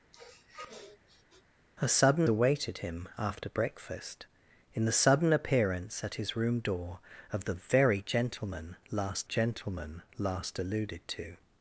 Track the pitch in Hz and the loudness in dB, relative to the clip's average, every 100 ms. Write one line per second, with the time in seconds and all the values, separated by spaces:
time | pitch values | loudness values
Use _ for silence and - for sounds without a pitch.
0 | _ - 233 - _ - 247 427 403 - | _ -20 -20 -20 _ -16 -14 -14 -16 -20
1 | _ - _ - _ _ _ - 131 - | _ -20 _ -20 _ _ _ -4 0 6
2 | 135 151 160 110 123 143 - 90 92 85 | 6 6 4 4 4 2 -4 -6 -6 -6
3 | 92 - 107 - - - 113 - - 90 | -10 -4 -4 -4 -6 -2 -2 -4 -12 -10
4 | - - - _ _ - _ - 113 113 | -10 -16 -20 _ _ -20 _ -2 2 4
5 | 147 139 165 151 - 131 101 90 104 - | 6 6 6 2 4 2 4 0 -6 -8
6 | 104 - 104 117 117 120 110 90 87 87 | -6 -4 -4 -2 0 0 -2 -4 -4 -12
7 | - - - 104 92 90 - 127 135 98 | -16 -20 -8 -6 -4 -6 2 6 6 4
8 | - 120 123 - 104 90 82 90 - 104 | 0 0 0 -4 -6 -6 -10 -14 -4 -2
9 | 98 95 - - 117 113 - 87 78 82 | -2 -4 -2 0 0 0 -6 -6 -6 -10
10 | - - 98 92 - - 92 107 104 87 | -14 -4 -2 -2 -4 -6 -2 -2 -2 -4
11 | - - 82 85 _ _ | -8 -10 -10 -14 _ _